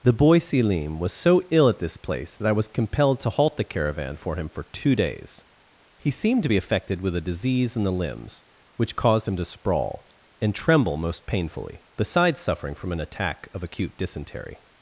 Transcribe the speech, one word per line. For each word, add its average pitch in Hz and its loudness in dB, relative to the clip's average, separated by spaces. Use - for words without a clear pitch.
The 127 6
boy 151 6
Selim 92 2
was 87 -2
so 180 4
ill 156 6
at 107 0
this 82 -6
place - -6
that 107 -2
I 107 4
was 107 2
compelled 135 0
to 127 -2
halt 147 2
the - -2
caravan 76 -2
for 80 -4
him 80 -6
for - -10
two - 0
days. 73 -4
He - -2
seemed 220 0
to 151 -2
be 110 2
affected 92 -2
with 92 0
a 87 -2
disease 117 -2
in 107 0
the 95 2
limbs, 64 -6
which 117 -2
caused 110 2
him 98 -2
to 87 -2
sprawl, 62 -4
and 107 0
tremble 120 2
most 82 -4
painfully, 80 -6
besides 170 0
suffering 73 -4
from 90 -6
an 82 -4
attack - -6
of 87 -6
acute - -6
dysentery. - -10